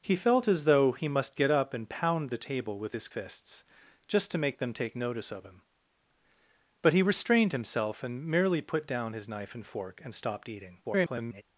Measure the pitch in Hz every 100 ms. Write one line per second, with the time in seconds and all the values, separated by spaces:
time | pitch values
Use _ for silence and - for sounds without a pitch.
0 | - 185 240 247 233 175 147 143 139 123
1 | 151 139 131 - 139 147 135 120 110 -
2 | 165 165 139 120 - 131 107 101 107 113
3 | - 117 95 - - - _ - - _
4 | - 208 - 175 143 - 123 113 113 123
5 | 120 117 - 98 95 92 _ _ _ _
6 | _ _ _ _ _ _ _ _ 165 170
7 | 190 196 - 233 214 139 110 120 110 -
8 | 127 123 160 165 190 165 - 160 151 123
9 | 113 110 104 104 101 120 101 107 95 -
10 | 131 - 120 87 - 104 92 90 - 107
11 | 175 123 117 101 -